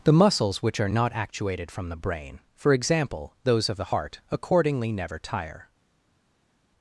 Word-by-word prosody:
The 155 - +7
muscles 155 - +5
which 110 0 0
are 100 -3 +1
not 115 +3 +2
actuated 100 -5 -5
from 90 -2 -8
the 85 - -8
brain, 80 -7 -7 0.2
for 145 - +4
example, 140 +3 +1
those 115 -5 +4
of - - -5
the - - -3
heart, - - -3
accordingly 145 -10 +1
never 85 -6 -6
tire. - - -8
110 Hz, 160 wpm, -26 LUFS, 95-135 Hz, 0.2 s, The